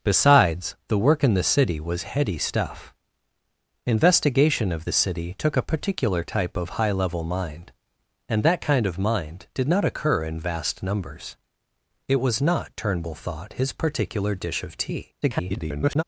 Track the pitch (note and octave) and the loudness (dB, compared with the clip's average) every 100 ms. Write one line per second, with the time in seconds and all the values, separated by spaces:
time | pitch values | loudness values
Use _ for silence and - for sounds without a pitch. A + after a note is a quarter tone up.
0 | - - D3 C#3+ F2+ F2 - - _ G#2 | 2 4 8 8 6 0 -8 -14 _ 2
1 | A#2 D#3 C3 F#2+ - - A2 D#2 D#2 F2 | 2 4 4 4 2 2 2 -2 -4 -4
2 | - C#3 B2+ D#2+ - A2+ F2+ - - _ | -4 -2 -2 -2 -2 -2 -4 -8 -18 _
3 | _ _ _ _ _ _ _ _ - A2 | _ _ _ _ _ _ _ _ 0 4
4 | E3+ F3 D3 B2 D3+ - G2 E2 E2+ - | 4 4 2 2 2 2 0 -2 -2 -2
5 | G2 F2 E2+ - D#3 C3 - D#3 - F#3+ | 0 -2 -6 -2 0 0 0 -2 -2 0
6 | A2+ F2 E2 G#2+ F#2 - E2+ - G#2+ F#2+ | 0 0 0 -2 -2 -4 -6 -2 0 2
7 | F#2 E2+ E2 F2+ E2+ D2+ F2 _ _ _ | 0 -2 -2 -2 -4 -8 -16 _ _ _
8 | _ _ - A2 C3 F3+ - C#3 G2+ F2 | _ _ -2 2 2 0 0 2 2 0
9 | G2+ A2 D#2 E2+ - - C3 F#3 E3+ - | 0 0 -4 -12 -8 -4 0 2 0 -2
10 | D#3 F#2+ D#2+ D#2+ E2+ E2 - - F#2 G2+ | 0 0 0 -2 -2 -2 -4 -4 -2 -2
11 | C#2+ D2 - - _ _ _ _ _ _ | -4 -12 -16 -18 _ _ _ _ _ _
12 | - C3+ B2+ A2 D3 D#3+ - - - F2+ | 0 2 2 2 2 0 -4 -4 -2 0
13 | E2 D#2 - E2 F#2 - C3+ - D#3+ - | -2 -6 -6 -6 -8 -4 -4 0 -2 0
14 | G#2+ G#2 G2+ G2 E2+ - E2+ - - C#3+ | -2 0 -2 -2 -4 -4 -8 -8 -6 -6
15 | - _ C#3 - F2+ G2 E2 D2 C#3+ - | -8 _ -2 -2 -2 -4 -2 0 2 2